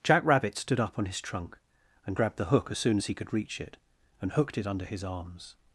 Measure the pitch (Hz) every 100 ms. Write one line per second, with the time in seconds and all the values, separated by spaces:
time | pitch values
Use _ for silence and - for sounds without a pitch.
0 | - 165 156 135 104 - - 123 110 -
1 | 98 95 - 95 87 - _ _ _ _
2 | - 95 107 - 101 135 - 107 123 104
3 | - 101 107 110 - - 76 - _ _
4 | _ _ 95 147 139 - 101 98 90 98
5 | 92 90 87 87 - - _